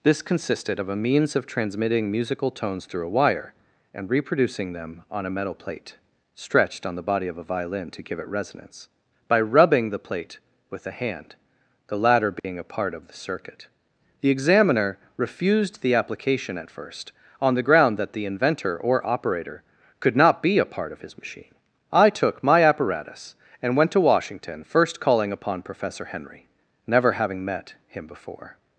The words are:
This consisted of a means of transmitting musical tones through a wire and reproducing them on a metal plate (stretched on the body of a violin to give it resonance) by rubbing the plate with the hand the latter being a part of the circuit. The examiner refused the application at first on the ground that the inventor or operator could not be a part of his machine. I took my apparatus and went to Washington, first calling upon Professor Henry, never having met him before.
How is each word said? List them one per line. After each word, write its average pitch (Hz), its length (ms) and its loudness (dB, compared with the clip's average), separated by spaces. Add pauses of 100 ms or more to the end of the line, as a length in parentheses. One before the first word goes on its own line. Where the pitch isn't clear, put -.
This 147 200 4
consisted 110 560 -2
of 95 100 -4
a 98 60 -2
means 135 400 0
of 135 100 0
transmitting 110 640 -2
musical 120 400 -2
tones 98 360 -6
through 87 200 -6
a 85 40 -8
wire 107 440 0 (400)
and 98 160 -10
reproducing 127 640 -2
them 82 380 -12
on 95 160 -6
a 95 40 -4
metal 95 220 -4
plate - 440 -12 (360)
(stretched - 540 0
on 87 80 -6
the 87 80 -8
body 95 240 -2
of 85 100 -8
a 85 60 -12
violin 90 480 -6
to - 100 -16
give - 160 -10
it 82 100 -10
resonance) - 600 -10 (400)
by 113 120 4
rubbing 120 520 4
the 98 80 -6
plate - 400 -10 (320)
with 92 140 -12
the 95 60 -6
hand 95 440 -8 (520)
the 104 120 -4
latter 110 320 4
being 90 260 -10
a 87 60 -8
part 92 320 -4
of 82 140 -16
the - 40 -20
circuit. - 540 -12 (540)
The 139 100 4
examiner 135 680 4 (200)
refused 190 640 0
the 123 120 2
application 117 640 -2
at - 140 -10
first - 400 -14 (280)
on 131 140 2
the 123 100 -2
ground 135 340 6
that 101 160 -4
the 107 120 -6
inventor 98 520 -2
or 123 280 0
operator 87 560 -4 (380)
could 120 160 0
not 151 260 6
be 196 160 2
a 127 80 4
part 80 260 -8
of 76 120 -16
his - 160 -16
machine. - 380 -18 (360)
I 196 180 6
took - 320 -2
my 160 220 6
apparatus 92 720 0 (260)
and 123 140 0
went 156 160 4
to 202 80 4
Washington, 92 640 0
first - 380 0
calling 107 320 2
upon 92 280 -6
Professor 92 440 -8
Henry, 78 400 -12 (420)
never 120 260 4
having 95 300 -4
met 95 300 -6 (140)
him 80 200 -12
before. - 520 -16 (180)